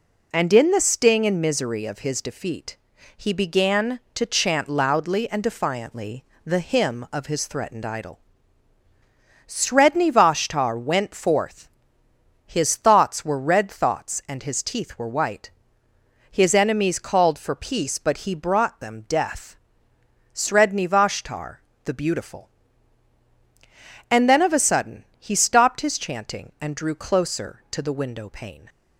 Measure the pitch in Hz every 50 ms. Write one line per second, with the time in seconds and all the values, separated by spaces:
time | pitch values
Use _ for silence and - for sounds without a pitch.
0 | _ _ _ _ _ _ - 165 170 170 196 226 294 349 381 381 - - - -
1 | 254 226 226 220 220 214 196 170 160 156 147 - 135 120 117 107 107 107 101 -
2 | - 135 131 - _ 127 - - - 185 143 90 _ - - _ _ _ _ _
3 | - - _ _ - 214 190 175 196 170 160 190 190 190 202 208 214 240 254 247
4 | _ _ _ - 233 - - - - 185 160 147 - - 147 147 135 135 143 160
5 | 156 170 180 202 233 - - 208 202 233 - - 185 151 131 123 113 - - 117
6 | 107 104 117 131 _ _ _ _ _ 156 170 180 165 - - 254 208 139 117 120
7 | 120 - - 151 135 - 151 139 - - - 143 117 - - 113 113 113 110 110
8 | 104 90 73 _ _ _ _ _ _ _ _ _ _ _ _ _ _ _ _ _
9 | _ _ _ _ _ _ _ _ _ - - - - - 240 269 277 302 - 349
10 | 349 330 240 233 185 165 151 - - - - 147 131 117 113 117 120 135 165 190
11 | 208 - - - - 185 156 127 92 - - - - _ _ _ _ _ _ _
12 | _ _ _ _ _ _ _ _ _ _ - 175 160 - - - - 220 214 196
13 | 147 - - - - 151 147 135 131 151 175 202 208 196 - - 151 127 101 -
14 | - - - - _ - 139 127 - 147 131 - - - - - 170 - - -
15 | 117 113 117 147 156 120 104 - - - _ _ _ _ _ _ _ _ _ _
16 | _ _ _ _ _ _ - - 190 170 196 196 202 220 220 214 202 185 165 -
17 | - - - 185 180 165 151 - - - 143 _ - - 277 226 147 131 - -
18 | _ 156 147 - - 202 185 156 - 175 190 208 233 - _ _ 117 110 110 110
19 | 110 _ 160 160 135 - - - - - - _ _ _ _ _ _ _ _ _
20 | _ _ _ _ _ _ _ - - - 196 208 214 202 196 202 180 165 196 196
21 | 202 196 - - - - 120 90 80 62 - _ _ _ _ _ _ 151 135 131
22 | 143 160 165 127 - - - - - _ _ _ _ _ _ _ _ _ _ _
23 | _ _ _ _ _ _ _ _ _ _ _ _ _ _ _ - - - - -
24 | _ _ 240 240 247 247 262 285 349 370 320 269 - - 185 135 110 110 123 -
25 | _ _ _ _ - - 208 - - - - 240 240 254 247 - - 302 - -
26 | - - 135 113 107 - - 101 95 - _ _ 151 151 147 - 156 160 151 _
27 | - - 202 185 175 - - - 104 73 - _ _ _ - - 139 147 139 135
28 | 139 127 117 113 107 98 - - 117 101 78 69 92 - _ _ _ _ _